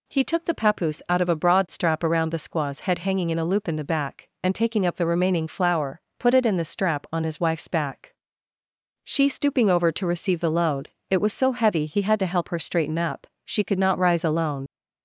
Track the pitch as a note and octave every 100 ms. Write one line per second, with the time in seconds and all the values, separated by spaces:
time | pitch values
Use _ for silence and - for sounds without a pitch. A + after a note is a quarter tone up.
0 | _ C4+ C4 E4 - - G#3+ - D#3+ -
1 | - F3 F3+ D#3+ F3 F#3 F#3 - E3+ D#3+
2 | E3 E3 D#3+ D#3+ - E3 D3 C#3 - F3
3 | F#3+ F#3+ E3+ E3 E3 G3+ - D#3 C#3+ D#3+
4 | C#3 - _ _ F#3 F#3 A3+ G#3+ F#3 -
5 | E3+ E3+ F#3 F3+ D#3+ - F3+ E3+ C#3 -
6 | _ _ B3 C4 A3+ F#3 E3 - F#3 D3
7 | - E3 D#3+ D#3 E3 D#3+ - E3 C#3+ -
8 | - _ _ _ _ _ _ _ _ _
9 | - - C#4 - C#4+ C#4 G#3+ F3 E3+ -
10 | F3+ F3 - F3 E3 E3 E3+ C#3 - _
11 | _ F#3 G#3+ - C4 A#3+ A3+ F3+ D3+ G#3
12 | G3 G#3+ F3+ F3+ - E3 - F3 D#3 D#3+
13 | E3+ - - _ - - G3+ F#3 F#3+ F3+
14 | F3+ F3 E3 D#3+ D#3+ C#3 C3+ _ _ _